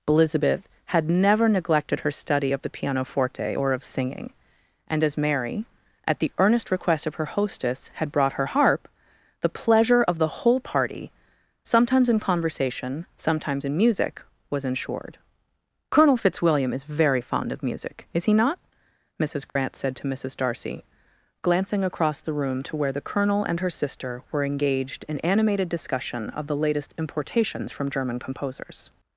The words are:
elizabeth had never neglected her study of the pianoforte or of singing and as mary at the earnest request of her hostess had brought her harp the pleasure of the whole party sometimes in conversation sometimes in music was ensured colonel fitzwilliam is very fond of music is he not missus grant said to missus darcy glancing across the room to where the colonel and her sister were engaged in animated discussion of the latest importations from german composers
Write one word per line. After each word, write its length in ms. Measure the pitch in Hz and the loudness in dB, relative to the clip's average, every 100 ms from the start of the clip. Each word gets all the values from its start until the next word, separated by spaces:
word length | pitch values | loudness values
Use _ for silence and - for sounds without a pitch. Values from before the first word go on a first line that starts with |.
| - | 4
elizabeth 600 | 156 160 151 143 135 - _ | 4 4 4 2 0 -6 _
had 240 | - 170 156 | 0 0 2
never 380 | 175 196 214 226 | 4 4 4 4
neglected 540 | 202 - 151 - 147 | 2 2 0 2 -2
her 100 | 151 | -2
study 420 | - - 143 139 | -4 -2 0 2
of 100 | 135 | -2
the 80 | 139 | -4
pianoforte 840 | - 143 131 131 - 127 - 104 104 | -4 -2 -2 -2 0 0 0 -4 0
or 180 | 135 | 0
of 100 | 131 | -2
singing 480 | - - 127 - - _ _ _ _ _ _ | -4 -4 -4 -6 -12 _ _ _ _ _ _
and 160 | 156 | 0
as 140 | 151 151 | 0 0
mary 480 | 147 143 120 196 226 _ _ _ - | 0 0 -2 -6 -8 _ _ _ -4
at 140 | 151 | -2
the 120 | 160 - | -2 2
earnest 340 | 196 233 - | 4 4 0
request 340 | 185 - 160 156 | -2 0 0 0
of 100 | - | -4
her 100 | 156 | -4
hostess 640 | - 202 - 120 127 - - | -2 -2 -2 -4 -4 -10 -6
had 160 | 147 | -2
brought 220 | 143 135 | 2 0
her 140 | - 139 | 0 -2
harp 400 | 269 240 135 - _ _ _ _ _ | 4 4 2 -4 _ _ _ _ _
the 80 | 165 | -4
pleasure 540 | - - 220 226 240 | -2 4 4 6 4
of 140 | 233 165 | 4 2
the 100 | 156 | 0
whole 320 | - 233 254 | 2 2 2
party 520 | - 139 123 107 143 _ _ _ _ _ | 2 0 0 -4 -12 _ _ _ _ _
sometimes 440 | - 233 240 262 240 | 2 4 4 4 4
in 120 | 220 | 2
conversation 840 | - 175 165 - 135 - 127 143 175 - | 2 0 0 0 -2 -2 -6 -8 -10 -4
sometimes 500 | - 156 - 139 139 | 0 0 0 -2 -2
in 100 | 151 | 2
music 460 | 233 202 - - - _ _ | 2 2 -2 -4 -20 _ _
was 120 | 143 | -4
ensured 540 | 131 127 - 113 - - _ _ _ _ _ _ _ | -2 -4 -6 -8 -10 -18 _ _ _ _ _ _ _
colonel 280 | - 311 254 | 6 6 6
fitzwilliam 560 | - - 170 151 131 | 2 2 2 2 0
is 100 | 135 | -4
very 380 | - 147 156 131 | -6 2 2 2
fond 300 | - 127 - | 0 -4 -2
of 120 | 127 | -4
music 440 | 131 - - - - | -4 -4 -8 -12 -6
is 120 | 175 190 | -2 2
he 80 | |
not 260 | 214 240 359 _ _ _ _ _ _ | 4 2 -2 _ _ _ _ _ _
missus 280 | 151 143 - | -2 -2 -4
grant 300 | 139 135 - | -2 -2 -2
said 200 | 135 131 | -4 -4
to 100 | 139 | -6
missus 280 | 135 135 - | -4 -6 -2
darcy 500 | 127 117 - 139 _ _ _ _ _ _ | -2 -2 -6 -8 _ _ _ _ _ _
glancing 420 | 175 175 190 202 | 0 0 0 -2
across 380 | 190 - 156 151 | -2 0 0 0
the 120 | - | -4
room 280 | 147 139 131 | -2 -2 -2
to 120 | 135 151 | -4 -2
where 160 | 139 | -2
the 100 | 135 | -2
colonel 420 | - 202 202 202 | -2 0 2 0
and 160 | - 170 | 0 -2
her 100 | 180 | -4
sister 540 | - 143 - 127 123 _ | -2 -6 -4 -8 -8 _
were 120 | 147 | -2
engaged 600 | 143 143 143 135 135 - - | -2 0 0 0 -2 -8 -8
in 120 | 151 | -4
animated 500 | 170 202 214 202 180 | 0 2 2 0 -2
discussion 600 | 170 - 131 - 127 104 | -4 -4 -6 -4 -6 -6
of 160 | - 147 | -6 -4
the 80 | 147 | -2
latest 380 | 151 147 - - | 0 -2 -4 -8
importations 720 | 160 - - 233 220 - 104 | -6 -4 -2 0 0 -4 -8
from 180 | - 139 | -4 -4
german 300 | 139 131 123 | -2 -2 -4
composers 720 | - 131 135 131 - - - _ _ | -6 -6 -6 -8 -12 -12 -14 _ _